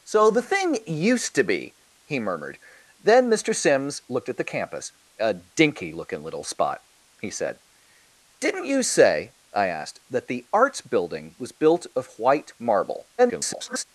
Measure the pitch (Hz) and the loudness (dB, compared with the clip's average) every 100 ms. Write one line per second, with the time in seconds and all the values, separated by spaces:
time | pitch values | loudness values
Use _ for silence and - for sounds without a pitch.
0 | - 214 214 220 240 392 370 285 - 156 | 0 4 4 4 0 0 0 -2 -4 0
1 | 196 247 - - 104 87 64 _ _ _ | 2 2 0 0 0 -2 -4 _ _ _
2 | _ 139 104 85 71 71 - - _ _ | _ -6 -4 -6 -8 -14 -20 -20 _ _
3 | 170 240 247 214 - 214 170 135 139 - | 4 4 4 0 0 0 2 2 0 -10
4 | - 123 - 123 156 143 87 69 - _ | -6 -6 -6 -8 -6 -6 -6 -10 -14 _
5 | _ - 110 92 - - 151 - 87 80 | _ -4 -2 -2 -6 2 2 2 -10 -10
6 | 78 82 78 76 - - 73 67 _ _ | -10 -10 -10 -10 -10 -2 -2 -2 _ _
7 | _ _ 104 - 76 - _ _ _ _ | _ _ -12 -6 -8 -8 _ _ _ _
8 | _ _ _ _ 302 381 277 277 240 - | _ _ _ _ -4 -4 -2 -2 0 6
9 | 117 78 98 _ _ - 95 80 71 - | 6 4 -4 _ _ -2 -2 -4 -10 -16
10 | _ 127 - 123 - 202 277 - - 113 | _ -6 -4 -8 -2 2 2 0 -2 -2
11 | 85 80 80 - 123 - 156 170 - - | -2 -8 -12 -14 -14 2 2 2 -2 -6
12 | 160 - 120 147 - - 120 101 - - | -6 -2 2 2 -2 -6 0 2 0 -8
13 | - - 247 147 - - - - - | -10 2 2 2 -6 -8 -10 -10 -10